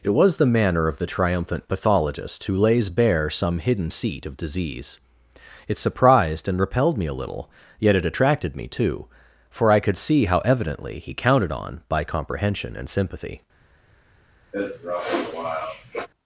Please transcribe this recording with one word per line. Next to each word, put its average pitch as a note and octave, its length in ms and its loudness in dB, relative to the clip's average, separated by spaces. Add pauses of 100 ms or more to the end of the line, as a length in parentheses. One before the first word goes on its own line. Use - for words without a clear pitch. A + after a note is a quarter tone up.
It G2+ 60 -2
was D#3 280 4
the C#3+ 100 4
manner F#2+ 400 4
of D#2 100 -2
the F2 80 -2
triumphant F2 600 -2
pathologist F2+ 800 0
who F#2+ 120 0
lays A2+ 320 4
bare F2 460 2
some F2 260 0
hidden G2 320 0
seat D#2+ 400 -4
of C#2+ 100 -8
disease. D#2 640 -6 (720)
It G#2+ 100 -2
surprised G#2 720 4
and F2+ 100 0
repelled B2 400 0
me E2 80 -2
a C#2+ 60 -4
little; A#1+ 360 -8 (300)
yet G#2 160 4
it F2 100 2
attracted G2 520 0
me, A#1 100 -8
too, E2+ 400 -2 (440)
for A2 200 4
I G#2+ 80 8
could G2+ 180 0
see D3 280 2
how F2 140 2
evidently D#2 600 -2
he - 160 -12
counted A#2 380 2
on G#1 340 -8
by D#2 160 0
comprehension D#2 720 -4
and A#1 140 -8
sympathy. - 540 -4 (2750)